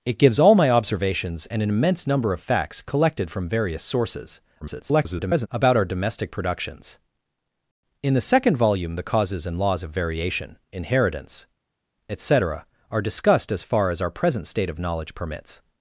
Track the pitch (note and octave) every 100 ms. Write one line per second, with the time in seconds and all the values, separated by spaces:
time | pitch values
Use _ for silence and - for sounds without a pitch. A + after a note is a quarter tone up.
0 | - A2 C#3 A2+ F3 G#3+ C#3+ A#2+ A2 G2
1 | F#2+ F#2 F#2 E2 - A2 G#2+ G#2 D#3+ F3+
2 | C#3+ C#3 A2+ F2+ - A2+ D2+ - - C#3
3 | D#3 - F2+ G2 F2 A2+ G2+ D#2 - B2+
4 | A#2 - A1+ - _ _ D#2 - - D3+
5 | D3 F2+ F#2+ D#3+ A2+ B2 C3 A#2+ F#2 F#2
6 | G2+ - F#2+ - F2+ F2 - D2+ - -
7 | _ _ _ _ _ _ _ _ _ _
8 | C#3 C3 - B3+ B3+ C3 A2 G2+ E2 E2
9 | - A2+ G2 F#2 E2 E2+ G2 F2+ E2 E2+
10 | E2+ D#2+ F2 - - - _ F#2+ F2 C3
11 | G2+ D2+ - - - _ _ _ _ _
12 | - G#2 - C#3+ F2+ D2+ - _ _ A2
13 | F#2+ - G#3 F#3 - G2+ - A2+ F#2+ F2
14 | F2 - F3 A#2+ D#2+ - F#2 D#2 F2 E2
15 | D#2+ - E2 D2+ - - _ _